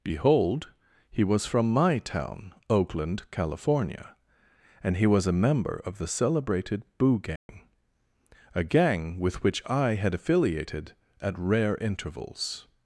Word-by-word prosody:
Behold, - - +2 0.4
he - - +1
was 105 +1 +2
from 115 -2 +2
my 165 -1 +4
town, 95 -2 -7 0.2
Oakland, 90 -3 0
California, 140 - -2 0.7
and 90 -1 0
he 110 - +3
was 100 -3 +5
a 90 +1 +2
member 135 -3 +1
of 90 +3 -9
the 80 - -5
celebrated 105 - -1
Boo 130 -3 +4
Gang 80 -4 -12 0.9
a 90 -1 -1
gang 90 - +2
with 90 0 -2
which 100 - +1
I 130 -3 +1
had 100 -2 -1
affiliated 85 - 0 0.3
at 100 -3 -4
rare 105 +2 +2
intervals. 105 -4 -6
100 Hz, 130 wpm, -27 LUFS, 90-115 Hz, 0.9 s, was